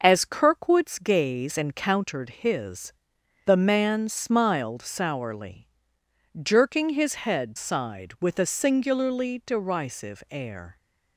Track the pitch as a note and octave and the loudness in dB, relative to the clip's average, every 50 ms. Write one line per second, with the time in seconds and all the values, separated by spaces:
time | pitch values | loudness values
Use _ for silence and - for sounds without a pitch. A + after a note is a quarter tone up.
0 | - F#3 F#3 F3+ - _ - - - D4 D#4+ _ - - F4 F4 E4+ - - - | 8 6 6 6 2 _ -2 4 4 4 4 _ 2 4 4 4 4 -2 -10 -6
1 | F#3 - G3+ F3 D3 C3 B2+ B2 B2 D3 - D#3+ D3+ D3 - - - G3 F#3+ G3+ | 0 2 2 2 2 0 -2 -4 -4 -4 -2 -2 -4 -4 -4 -4 0 0 0 0
2 | F#3+ - - C3+ B2+ B2 - - - A#3 G#3 C#3 G#2 G2 F2+ - - - _ _ | 0 -4 -6 -8 -10 -10 -14 -4 -2 -2 -2 -2 -4 -8 -10 -12 -14 -16 _ _
3 | _ _ _ _ _ _ _ _ _ - F#3+ F#3 F#3 G3+ G#3 G#3 G#3 G#3+ G#3+ G#3+ | _ _ _ _ _ _ _ _ _ 4 6 6 6 4 4 4 2 0 0 -2
4 | A3 G#3+ - - - - A3+ A#3 A#3 A3 F#3 C#3+ A#2+ A2 A#2 B2 - - - - | -4 -4 -6 -8 -2 2 2 4 4 4 2 0 -2 -4 -8 -10 -12 -12 -6 -4
5 | F#3 E3 D3 C3 A#2+ A2+ G#2+ G#2 G#2 F#2 F#2 - - _ _ _ _ _ _ _ | -2 -2 -2 -4 -4 -6 -6 -8 -10 -12 -14 -16 -20 _ _ _ _ _ _ _
6 | _ _ _ _ _ _ _ E3 C#3 - G#3 A3+ C4+ - - D#4 D#4 D#4+ C#4+ C#4+ | _ _ _ _ _ _ _ -8 -2 4 6 6 4 4 2 -2 -2 0 0 0
7 | D4+ C#4+ - - - A#3 F#3+ C#3+ B2+ A2 A2+ - - - F#3 C#3 B2 A2+ G#2 F#2+ | 0 0 -2 -6 -4 -2 -2 -2 -2 -6 -8 -12 -6 -4 -2 -2 -2 -4 -8 -12
8 | F#2+ F2+ - _ F3 F3 - - F#3 - - - - C#4 C4+ C4+ B3 C#4 C4 B3+ | -14 -16 -8 _ -2 -2 0 0 -2 -2 0 0 2 2 2 2 2 0 0 0
9 | C4 C4 B3+ B3 B3+ B3 B3 B3 _ - B3+ G#3+ F#3+ F#3 F3+ E3+ D3 B2 - - | 0 -2 -2 -2 -4 -4 -6 -8 _ -4 -4 -2 -2 -2 -2 -2 -4 -6 -8 -10
10 | - G#2 G2+ - - _ - C#3+ B2+ A#2 G2+ F#2 F2 F2 - _ _ _ _ _ | -10 -10 -12 -12 -14 _ -10 -8 -8 -8 -10 -10 -12 -14 -18 _ _ _ _ _
11 | _ _ _ | _ _ _